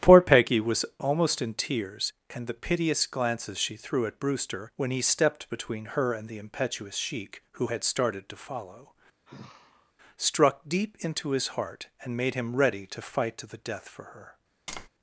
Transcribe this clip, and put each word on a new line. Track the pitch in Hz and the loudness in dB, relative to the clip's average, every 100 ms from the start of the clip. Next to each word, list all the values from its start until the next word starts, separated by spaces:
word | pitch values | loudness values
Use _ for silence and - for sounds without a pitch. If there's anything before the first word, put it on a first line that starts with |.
Poor | - 180 | 12 12
Peggy | 180 135 117 117 | 12 8 8 0
was | 110 110 - _ | 2 -2 -4 _
almost | 139 156 160 - | -2 0 0 0
in | 117 | -4
tears | 107 - 127 95 107 - _ _ | -6 -4 -4 -4 -6 -8 _ _
and | 127 120 | -10 -8
the | |
piteous | 117 - 175 165 147 | -8 -4 -2 0 -2
glances | - 131 120 117 - 95 | -2 -2 -2 -2 -8 -6
she | - 107 | -6 -6
threw | - 139 110 | -4 -2 -2
at | - | -4
Brewster | 139 135 - 95 110 | -4 -4 -6 -8 -12
when | - 127 | -6 -4
he | 131 | -2
stepped | 120 - 151 - - | -2 2 2 0 -12
between | 117 - 110 | -10 -8 -8
her | 110 - 127 | -6 -2 -2
and | 110 110 | -2 -8
the | 107 | -12
impetuous | 104 - 127 - 98 - | -12 -4 -4 -4 -8 -8
sheik, | - 131 98 - _ | -6 -8 -10 -16 _
who | - 117 | -6 -4
had | 113 | -2
started | - - 123 98 - | -4 0 -2 -2 -14
to | 104 | -20
follow, | - 131 95 104 143 _ _ _ _ - - - - _ _ _ - - | -12 -10 -12 -18 -20 _ _ _ _ -20 -20 -20 -20 _ _ _ -20 -6
struck | - - 143 - 147 | -4 4 4 4 -4
deep | 180 214 - | -2 -2 -6
into | 165 156 151 | -6 -4 -2
his | 135 - | -2 -2
heart | - 95 120 - _ | -6 -6 -10 -18 _
and | 127 120 | -8 -2
made | 127 | -2
him | 127 117 123 | -2 -4 2
ready | 135 101 95 | 2 2 -10
to | - | -14
fight | - - 113 - | -6 -4 -4 -6
to | 110 | -16
the | 110 | -12
death | - 98 - | -10 -10 -12
for | - 101 | -18 -18
her. | 113 98 - _ _ - - - _ | -20 -20 -20 _ _ -14 -12 -14 _